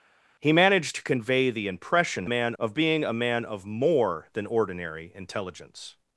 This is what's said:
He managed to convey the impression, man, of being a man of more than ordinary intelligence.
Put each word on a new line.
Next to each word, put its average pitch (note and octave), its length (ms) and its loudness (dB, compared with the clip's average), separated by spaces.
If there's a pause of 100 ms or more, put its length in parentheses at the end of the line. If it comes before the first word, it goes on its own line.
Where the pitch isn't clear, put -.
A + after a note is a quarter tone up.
(400)
He D3+ 120 4
managed F3 420 4
to - 80 -10
convey C3 480 2
the A2 160 -4
impression, G2 600 0
man, A#2+ 340 -2
of A2 160 -2
being D#3 320 0
a A2+ 80 -2
man A#2+ 320 -2
of G2+ 180 -10
more A2 720 0
than G#2 120 -6
ordinary F2 680 -4
intelligence. F#2 840 -12 (180)